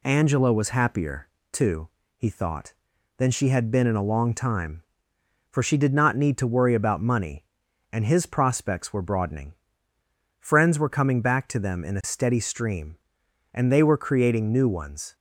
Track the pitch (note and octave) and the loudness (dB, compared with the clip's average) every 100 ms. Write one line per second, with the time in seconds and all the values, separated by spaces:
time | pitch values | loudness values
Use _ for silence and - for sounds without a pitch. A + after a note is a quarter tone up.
0 | C3+ C#3+ D#3 C#3 B2+ A2 G#2+ B2+ A#2+ G#2+ | 0 2 2 4 2 2 0 0 0 -2
1 | D#2 C#2 - _ _ - A2+ D#2+ D#2+ _ | -6 -8 -14 _ _ -2 -2 -2 -8 _
2 | _ _ A2+ - F2+ D#2 - _ _ _ | _ _ -6 -4 -6 -6 -12 _ _ _
3 | _ _ C3 A#2+ C3+ C3 A2+ B2+ B2 G#2+ | _ _ -2 2 0 2 2 2 2 0
4 | G2+ A2 A#2+ A2 C3 G#2 D#2+ D#2+ _ _ | 0 0 0 -2 -4 -4 -6 -10 _ _
5 | _ _ _ _ _ - - D3 C#3+ C#3+ | _ _ _ _ _ -4 0 2 2 4
6 | D3 A#2 D3 C3 B2 B2 B2 A#2 G#2+ F2+ | 2 2 0 0 -2 2 2 2 0 -2
7 | A2+ A#2+ E2 C#2+ _ _ _ _ _ A#2 | -2 -2 -4 -10 _ _ _ _ _ -4
8 | G#2+ F3 - - C3 A#2+ - F2+ - G#2 | 2 0 0 0 0 0 -6 -6 -6 -8
9 | F2 F#2+ F2 D2+ C#2+ - _ _ _ _ | -2 -2 -2 -6 -14 -20 _ _ _ _
10 | _ _ _ _ - D3+ E3+ D3+ D3+ - | _ _ _ _ 2 4 4 2 -2 0
11 | C3+ B2 A#2+ C3 - A#2+ G2 F2+ D#2+ G2 | 0 2 0 -2 -2 -4 -2 -4 -4 -6
12 | - - B2 A#2+ - - A#2 F#2 D2+ E2 | -6 -4 0 0 -2 -6 -6 -6 -8 -16
13 | _ _ _ _ _ - B2 C#3 D#3 D3 | _ _ _ _ _ -2 2 4 4 2
14 | - C3 B2 A2+ G#2+ B2 B2+ F2 D2 C#2+ | 2 2 4 2 0 2 2 0 -8 -12
15 | - _ | -16 _